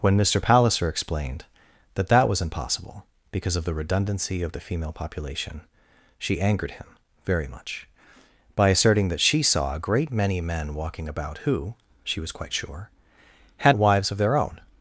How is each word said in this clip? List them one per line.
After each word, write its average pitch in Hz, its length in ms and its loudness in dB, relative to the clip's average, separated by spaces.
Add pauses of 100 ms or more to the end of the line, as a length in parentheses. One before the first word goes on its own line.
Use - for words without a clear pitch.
When 98 160 6
Mister 104 240 2
Palliser 117 480 4
explained 76 560 -4 (500)
that 95 140 -2
that 123 180 6
was 110 140 0
impossible, 85 640 -6 (280)
because 92 220 -2
of 82 120 -2
the 85 80 -2
redundancy 92 680 -2
of 80 100 -4
the - 80 -10
female 80 320 -6
population, 76 680 -8 (580)
she - 220 -2
angered 98 320 0
him - 140 -18 (400)
very 85 200 0
much - 400 -14 (680)
by 98 140 6
asserting 101 400 4
that 80 100 -4
she 151 220 2
saw 71 340 0
a 80 40 -6
great 131 300 0
many 98 300 0
men 82 340 -4
walking 78 320 -6
about 76 380 -8
who, 107 300 -2 (280)
she - 160 -6
was 80 140 -8
quite - 220 -10
sure, - 340 -10 (720)
had 139 180 6
wives 101 360 4
of 101 80 -6
their 113 180 2
own. - 240 -2 (200)